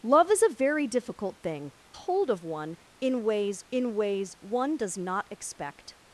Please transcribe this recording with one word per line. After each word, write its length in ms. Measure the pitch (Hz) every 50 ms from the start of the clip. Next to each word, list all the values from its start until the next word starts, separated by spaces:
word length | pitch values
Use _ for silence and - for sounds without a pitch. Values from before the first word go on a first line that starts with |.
| -
Love 280 | 226 269 311 349 349
is 100 | 427 -
a 80 | 453 415
very 380 | 247 - 262 277 302 302 294
difficult 560 | 233 233 247 - - - - 208 185 - - -
thing, 300 | 170 156 143 143 143 - - - - -
hold 360 | - - - 359 392 392 262
of 140 | 214 175 170
one 320 | 165 160 151 151 156 170 - - - - -
in 240 | 254 262 254 247 214
ways 400 | 220 214 208 202 202 202 185 - -
in 240 | 254 254 254 240 214
ways 420 | 208 214 202 202 196 196 180 - -
one 360 | - 196 220 247 254 285 320
does 220 | 285 220 185 -
not 280 | 196 180 185 185 202 - -
expect. 680 | 208 - - - - - 156 143 - - - - - - - -